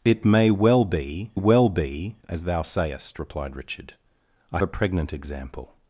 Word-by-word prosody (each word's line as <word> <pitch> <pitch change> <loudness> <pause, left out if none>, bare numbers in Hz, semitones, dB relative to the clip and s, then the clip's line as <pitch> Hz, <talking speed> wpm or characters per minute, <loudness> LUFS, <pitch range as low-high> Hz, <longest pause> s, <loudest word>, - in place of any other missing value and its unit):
"It 115 -1 +2
may 110 +1 +6
well 115 +4 +5
be 90 +4 -5
well 115 +5 +5
be 90 +3 -5
as 85 -1 -7
thou 85 -2 -2
sayest," 80 -3 -5
replied 70 -2 -9
Richard; 65 - -11 0.6
"I - - -3
a - - +3
pregnant 90 -7 -3
example." 70 -2 -12
90 Hz, 155 wpm, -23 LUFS, 75-110 Hz, 0.6 s, may